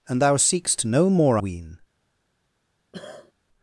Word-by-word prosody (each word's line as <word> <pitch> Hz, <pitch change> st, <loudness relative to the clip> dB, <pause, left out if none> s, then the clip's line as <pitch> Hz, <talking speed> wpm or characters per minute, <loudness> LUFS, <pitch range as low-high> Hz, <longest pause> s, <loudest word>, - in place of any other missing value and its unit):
And 125 Hz, 0 st, -5 dB
thou 140 Hz, 0 st, +2 dB
seek'st 180 Hz, +2 st, 0 dB
no 145 Hz, +12 st, 0 dB
more, 155 Hz, -, +1 dB
ween! 85 Hz, -5 st, -9 dB
135 Hz, 100 wpm, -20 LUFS, 100-165 Hz, -, thou